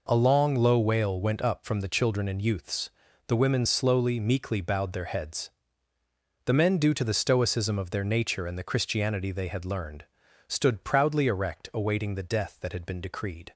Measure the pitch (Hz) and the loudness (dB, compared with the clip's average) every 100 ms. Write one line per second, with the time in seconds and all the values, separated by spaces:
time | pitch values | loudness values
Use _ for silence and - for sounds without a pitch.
0 | - 120 123 143 147 131 120 120 107 110 | 2 4 6 4 4 4 4 4 4 2
1 | 104 92 104 104 123 98 - 104 98 - | 0 0 0 0 0 -2 -2 -2 -2 0
2 | 120 101 98 98 107 98 - - - _ | 0 0 -2 0 0 -2 -4 -8 -8 _
3 | _ _ - 117 135 131 117 - 127 127 | _ _ -2 2 4 2 0 2 2 2
4 | 123 120 104 131 - 107 87 98 98 90 | 2 0 0 0 0 -4 0 -2 -2 -4
5 | 85 95 78 - - _ _ _ _ _ | -4 -4 -6 -10 -12 _ _ _ _ _
6 | _ _ _ _ - 131 175 190 151 147 | _ _ _ _ 0 4 4 4 2 2
7 | 113 104 - 127 120 117 107 101 90 101 | 0 0 2 2 2 0 -2 -2 -2 -2
8 | 98 113 113 - 87 90 - 123 - 110 | 0 0 0 -4 -4 -6 -4 -4 -2 -2
9 | 104 101 98 92 92 95 90 98 78 73 | -2 -2 -4 -4 -4 -6 -4 -6 -6 -12
10 | - _ _ _ _ - 135 107 - 139 | -18 _ _ _ _ 0 2 0 0 2
11 | 151 147 131 95 95 - - 113 104 107 | 2 2 0 0 -4 -6 -8 -4 -2 0
12 | 104 95 87 110 95 - 92 90 85 90 | -2 -4 -2 -2 -2 -6 -8 -6 -6 -8
13 | 92 - 104 82 85 | -8 -6 -8 -8 -14